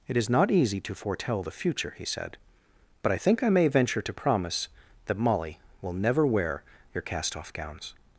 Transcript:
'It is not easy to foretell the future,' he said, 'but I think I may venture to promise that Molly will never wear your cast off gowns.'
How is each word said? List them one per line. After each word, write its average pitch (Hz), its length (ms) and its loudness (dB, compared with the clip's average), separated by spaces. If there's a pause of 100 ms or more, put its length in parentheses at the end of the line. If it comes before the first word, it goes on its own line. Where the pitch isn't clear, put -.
'It 123 100 0
is 110 120 0
not 156 220 4
easy 110 300 4
to - 140 -8
foretell 101 480 -4
the 80 100 -6
future,' - 460 -4
he - 80 -12
said, - 320 -8 (640)
'but 107 100 2
I 95 60 2
think 226 260 2
I 233 60 2
may 180 180 6
venture 123 340 2
to - 120 -6
promise 98 540 0 (380)
that 98 120 -2
Molly 90 420 0 (220)
will 90 120 -6
never 127 320 2
wear 92 380 0 (300)
your 90 80 -4
cast - 340 -6
off 76 180 -12
gowns.' 78 400 -12 (240)